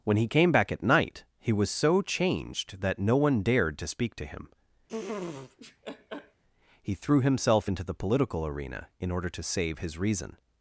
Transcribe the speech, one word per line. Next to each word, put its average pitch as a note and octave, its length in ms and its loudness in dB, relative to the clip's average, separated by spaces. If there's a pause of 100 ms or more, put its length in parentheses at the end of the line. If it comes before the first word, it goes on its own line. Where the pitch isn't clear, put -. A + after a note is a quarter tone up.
When G#2 140 4
he A2+ 100 2
came E3 240 6
back A2+ 200 4
at - 120 -6
night, B2 420 2 (120)
he - 160 -2
was G2+ 160 2
so F3 320 2
changed F#2+ 800 -4
that F#2+ 160 0
no G#2+ 180 2
one C#3 280 4
dared F2 360 2
to E2 80 -6
speak - 280 -4
to - 100 -10
him. - 240 -14 (2250)
He G2+ 120 -6
threw C#3+ 260 2
himself B2 500 2
into F#2+ 160 -2
the E2+ 120 -6
political G2 500 0
arena C#2 420 -8 (120)
in F2+ 120 -2
order F2 180 -2
to E2+ 140 -8
save D#2+ 360 -4
his E2 180 -8
reason. F2+ 400 -2 (240)